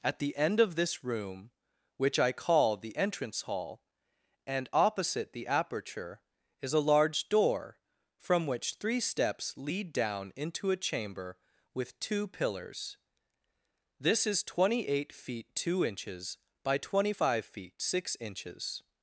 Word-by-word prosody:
At -, -, 0 dB
the 145 Hz, 0 st, -2 dB
end 155 Hz, +9 st, +2 dB
of 215 Hz, -7 st, +6 dB
this 170 Hz, -2 st, +1 dB
room, 105 Hz, -3 st, -5 dB, 0.5 s
which 135 Hz, +1 st, +2 dB
I 125 Hz, -, +5 dB
call 150 Hz, -7 st, +4 dB
the 110 Hz, +2 st, -11 dB
Entrance 195 Hz, -, -1 dB
Hall, -, -, -6 dB, 0.6 s
and 135 Hz, -1 st, -2 dB
opposite 200 Hz, -4 st, +3 dB
the -, -, -8 dB
aperture, -, -, -3 dB, 0.4 s
is 135 Hz, +2 st, -3 dB
a 155 Hz, -, +6 dB
large 150 Hz, +1 st, +4 dB
door, 215 Hz, 0 st, +2 dB, 0.4 s
from 175 Hz, -4 st, +1 dB
which 125 Hz, -3 st, -1 dB
three 230 Hz, +4 st, -1 dB
steps 235 Hz, -, +1 dB
lead 165 Hz, +5 st, -4 dB
down 100 Hz, -5 st, -2 dB
into 165 Hz, +7 st, -2 dB
a 190 Hz, -, +1 dB
chamber 95 Hz, -, -4 dB, 0.4 s
with 125 Hz, 0 st, -6 dB
two 205 Hz, -1 st, -1 dB
pillars. -, -, -4 dB, 1.0 s
This 225 Hz, -, +5 dB
is 205 Hz, -4 st, +4 dB
twenty 205 Hz, +6 st, +2 dB
eight 140 Hz, 0 st, -1 dB
feet 120 Hz, -3 st, -10 dB
two 180 Hz, +1 st, +2 dB
inches 95 Hz, -3 st, -5 dB, 0.3 s
by 135 Hz, 0 st, +2 dB
twenty 200 Hz, +7 st, +1 dB
five 115 Hz, -, +1 dB
feet 95 Hz, -3 st, -12 dB
six 180 Hz, 0 st, +2 dB
inches. 105 Hz, -4 st, -6 dB
145 Hz, 140 wpm, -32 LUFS, 115-190 Hz, 1.0 s, of